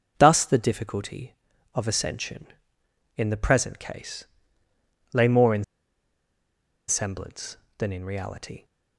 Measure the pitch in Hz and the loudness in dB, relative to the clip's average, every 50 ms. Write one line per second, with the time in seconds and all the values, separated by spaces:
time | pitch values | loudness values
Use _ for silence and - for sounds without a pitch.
0 | _ _ _ _ 143 151 165 - - - - 117 - 120 110 - 107 - - 101 | _ _ _ _ 8 8 8 6 2 2 0 2 2 0 -2 -2 -8 -8 -8 -8
1 | 98 - - - 123 - _ _ _ _ _ _ _ _ _ 127 107 113 104 - | -8 -8 -14 -14 -16 -16 _ _ _ _ _ _ _ _ _ -4 -4 -2 -2 -2
2 | - - 120 117 - - - - - - - _ _ _ _ _ _ _ _ _ | -2 -4 -6 -8 -10 -10 -12 -16 -18 -20 -20 _ _ _ _ _ _ _ _ _
3 | _ _ _ - 113 107 107 107 - - 135 123 - - - - - - - - | _ _ _ -4 -2 -2 -2 -2 2 2 2 2 2 -2 -8 -14 -14 -14 -14 -14
4 | - - - - - _ _ _ _ _ _ _ _ _ _ _ _ _ _ _ | -14 -14 -14 -16 -16 _ _ _ _ _ _ _ _ _ _ _ _ _ _ _
5 | _ _ - 123 117 120 123 123 123 117 110 104 101 _ _ _ _ _ _ _ | _ _ 2 4 4 6 6 6 6 6 4 0 -4 _ _ _ _ _ _ _
6 | _ _ _ _ _ _ _ _ _ _ _ _ _ _ _ _ _ - - - | _ _ _ _ _ _ _ _ _ _ _ _ _ _ _ _ _ -6 -4 -4
7 | 107 98 95 - - - - - - - - _ _ _ _ - 113 101 95 90 | -4 -6 -6 -8 -12 -14 -14 -14 -16 -16 -16 _ _ _ _ -6 -6 -6 -6 -6
8 | 92 95 98 98 92 101 98 117 - - - - _ _ _ _ _ _ _ | -8 -6 -6 -6 -6 -8 -10 -12 -14 -16 -16 -18 _ _ _ _ _ _ _